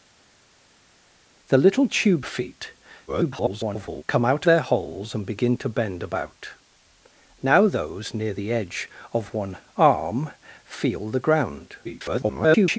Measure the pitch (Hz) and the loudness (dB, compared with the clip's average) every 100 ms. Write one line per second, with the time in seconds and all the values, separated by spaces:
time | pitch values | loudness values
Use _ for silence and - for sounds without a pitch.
0 | _ _ _ _ _ _ _ _ _ _ | _ _ _ _ _ _ _ _ _ _
1 | _ _ _ _ _ 135 175 220 277 - | _ _ _ _ _ 6 6 4 2 4
2 | 208 170 127 - - - - - - - | 4 2 0 -8 -8 -10 -16 -16 -20 -20
3 | - 69 156 131 101 107 110 104 92 71 | -6 -2 -2 0 -4 -2 -6 -6 -8 -10
4 | - 123 117 147 175 165 135 117 73 85 | -2 2 2 2 4 4 4 0 0 -8
5 | 113 107 98 101 120 120 123 110 110 90 | -6 -6 -6 0 0 0 -2 -4 -4 -6
6 | 92 92 - _ - - _ _ _ _ | -6 -6 -6 _ -18 -18 _ _ _ _
7 | _ _ _ _ 135 151 214 127 78 87 | _ _ _ _ 2 4 4 0 -4 -8
8 | 110 107 110 98 101 117 92 - - - | -8 -6 -4 -4 -4 -4 -4 -10 -12 -16
9 | - 117 104 110 98 92 _ - 156 92 | -6 -6 -4 -6 -6 -10 _ 4 4 4
10 | 78 113 151 - - - - - 135 95 | -2 -4 -6 -10 -20 -20 -16 -4 -4 -4
11 | 107 127 139 156 107 71 92 - - 113 | -4 -2 2 0 0 -6 -16 -14 -14 -12
12 | - - 107 - 113 156 180 | -6 -2 -2 2 4 6 4